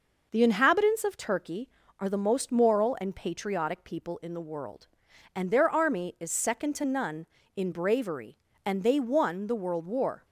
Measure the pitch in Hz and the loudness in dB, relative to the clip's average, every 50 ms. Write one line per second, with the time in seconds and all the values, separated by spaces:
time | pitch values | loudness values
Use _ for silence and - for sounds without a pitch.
0 | _ _ _ _ _ _ - 220 240 233 202 190 262 277 339 392 415 427 440 440 | _ _ _ _ _ _ 2 4 4 4 6 6 6 6 6 6 4 4 2 2
1 | - 403 - - - - 202 170 _ - 165 202 262 _ _ _ _ _ _ _ | -2 -4 -6 -6 -4 -2 -2 -2 _ -6 -10 -10 -10 _ _ _ _ _ _ _
2 | 196 196 196 202 202 202 233 277 - - 254 233 240 226 214 202 214 233 269 - | -4 -2 -2 0 2 2 2 0 0 0 2 4 6 6 6 4 2 2 0 -2
3 | 190 196 180 - - 185 170 - - 208 202 175 156 156 175 _ _ - 185 165 | -6 -8 -8 -6 -6 -6 -6 -6 -6 -4 -4 -2 -2 -4 -4 _ _ -10 -10 -10
4 | _ 175 170 - - 170 170 170 165 156 156 147 135 104 80 - _ _ _ _ | _ -8 -10 -10 -10 -10 -10 -10 -10 -8 -10 -8 -10 -10 -12 -16 _ _ _ _
5 | _ _ _ - _ _ _ 190 185 180 202 262 320 320 - 311 320 311 254 180 | _ _ _ -20 _ _ _ -6 -2 2 4 4 4 4 4 2 2 2 0 -2
6 | 175 180 - _ - 165 - - - 220 233 _ - 294 285 - 294 269 262 269 | -4 -8 -8 _ -8 -6 -4 -2 -2 -2 -2 _ -4 -6 -4 -2 -2 -2 -2 -2
7 | 240 160 156 156 165 _ _ _ _ _ _ 196 190 185 160 170 170 196 226 269 | -2 -4 -6 -8 -12 _ _ _ _ _ _ -4 -4 -4 -2 -2 2 2 2 2
8 | 247 196 156 131 113 110 - _ _ _ _ _ _ 202 196 196 180 233 269 294 | 0 -4 -8 -8 -10 -14 -20 _ _ _ _ _ _ -4 -4 0 2 2 2 2
9 | 254 226 262 311 294 180 170 185 208 208 240 220 180 180 170 170 160 175 220 269 | 0 2 2 2 2 2 -2 -4 -4 -4 -4 -4 -2 -4 -4 -4 -4 -4 -2 -2
10 | 226 156 - - _ _ | 0 -2 -2 -6 _ _